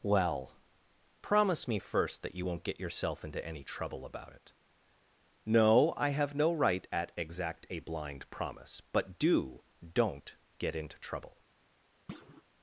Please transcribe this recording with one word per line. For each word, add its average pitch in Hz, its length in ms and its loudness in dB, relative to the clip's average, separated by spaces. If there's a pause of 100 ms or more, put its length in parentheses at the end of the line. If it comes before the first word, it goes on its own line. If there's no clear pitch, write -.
"Well, 87 480 2 (680)
promise 208 460 2
me 110 120 0
first - 460 0
that - 120 -6
you 90 100 -4
won't 87 200 -2
get - 160 -6
yourself 85 460 -2
into 80 200 -6
any 78 180 -8
trouble 69 420 -6
about - 280 -12
it - 220 -20 (960)
no, 110 480 6
I 143 140 0
have 143 260 -2
no 156 180 2
right 110 380 0
at 87 260 -2
exact 85 520 -6
a 85 120 -6
blind 73 500 -6
promise 64 500 -8
but - 380 -2
do 107 440 2 (300)
don't 87 420 -2 (220)
get 80 180 -4
into 78 240 -6
trouble. - 380 -10 (1300)